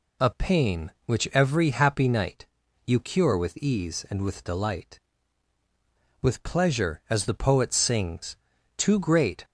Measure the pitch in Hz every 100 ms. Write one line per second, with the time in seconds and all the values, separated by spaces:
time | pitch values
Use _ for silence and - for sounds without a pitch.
0 | _ _ 127 - - 180 120 85 80 _
1 | - 117 - 135 135 156 165 123 143 -
2 | 131 117 87 - - _ _ _ - 123
3 | - 185 165 92 87 - 143 113 85 -
4 | - 101 98 - - 90 107 95 - -
5 | _ _ _ _ _ _ _ _ _ _
6 | _ _ 131 - - 165 180 117 90 78
7 | _ 113 - - - 135 117 - - 117
8 | 90 85 - - _ _ _ - - 208
9 | 156 165 120 80 -